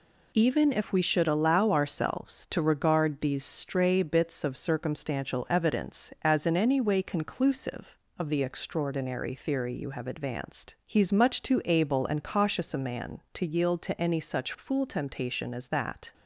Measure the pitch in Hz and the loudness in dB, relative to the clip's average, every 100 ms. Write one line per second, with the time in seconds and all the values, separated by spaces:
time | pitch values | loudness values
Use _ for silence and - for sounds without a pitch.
0 | _ _ _ 220 240 285 302 - - 185 | _ _ _ 2 4 4 4 2 0 0
1 | 180 190 165 151 160 170 214 156 143 - | 2 2 4 4 4 4 4 2 2 0
2 | - - - - - - 156 147 160 156 | -2 -2 -8 -10 -4 0 2 2 4 4
3 | 156 143 147 139 - - - 180 180 185 | 2 0 -2 -2 -4 -6 -2 2 2 2
4 | 160 165 165 - 147 135 - 160 151 151 | 2 2 2 -2 -4 -2 -2 0 0 -4
5 | - 139 135 127 - 175 160 120 - - | -2 -4 -2 -4 0 0 2 0 -4 -10
6 | - - 156 156 165 170 226 269 214 190 | -14 -2 2 2 2 2 2 2 2 0
7 | - 170 - - 269 262 - - - _ | 0 -4 -4 0 2 2 -4 -8 -16 _
8 | _ - 151 147 127 - - 165 143 135 | _ -8 -2 0 -2 -4 -4 -2 -2 -2
9 | 127 123 - 131 - 135 123 123 135 139 | -4 -4 -6 -6 -2 -2 -2 -4 -6 -6
10 | 127 139 139 98 - - - - _ 214 | -8 -6 -6 -6 -8 -12 -16 -20 _ 2
11 | 190 202 254 - - 262 - 165 147 135 | 4 4 4 2 0 0 2 2 4 2
12 | 127 151 - 208 202 - - 139 131 120 | 2 -2 -2 0 0 0 -2 -4 -4 -6
13 | - - _ - 170 165 175 175 - - | -8 -10 _ -6 -2 0 0 0 -4 -2
14 | 170 165 - 143 - - - 269 262 175 | 0 0 -2 -4 -4 -10 -4 -2 -2 -4
15 | 143 - 123 - 117 123 - 147 113 - | -4 -4 -4 -4 -6 -8 -4 -4 -4 -8
16 | - _ | -16 _